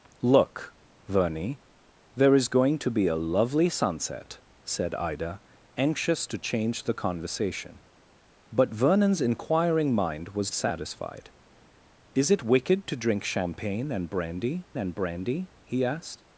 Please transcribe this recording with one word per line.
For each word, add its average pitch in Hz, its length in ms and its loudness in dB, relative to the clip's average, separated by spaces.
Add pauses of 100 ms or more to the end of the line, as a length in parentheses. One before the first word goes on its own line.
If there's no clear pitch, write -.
(200)
'Look, - 540 4 (320)
Vernie! 92 540 0 (540)
there 139 200 8
is 131 140 4
going 131 300 4
to 127 120 -2
be 107 160 2
a 82 80 2
lovely 113 540 2
sunset,' - 680 -4 (260)
said - 300 -4
Ida, 82 460 -6 (360)
anxious 151 500 -2
to 110 100 -6
change 113 460 -2
the 117 100 -2
conversation. 90 880 -4 (720)
But 120 220 2
Vernon's 185 480 4
inquiring 156 720 2
mind 85 340 -2
was 101 240 -2
satisfied. - 800 -6 (840)
'Is 143 160 2
it 196 120 2
wicked 131 440 2
to 143 100 -6
drink 113 280 -2
champagne 104 680 -4
and 90 180 -4
brandy 95 560 -4 (120)
and 92 180 -4
brandy?' 95 540 -4 (160)
he 127 200 -2
asked. 147 380 -8 (140)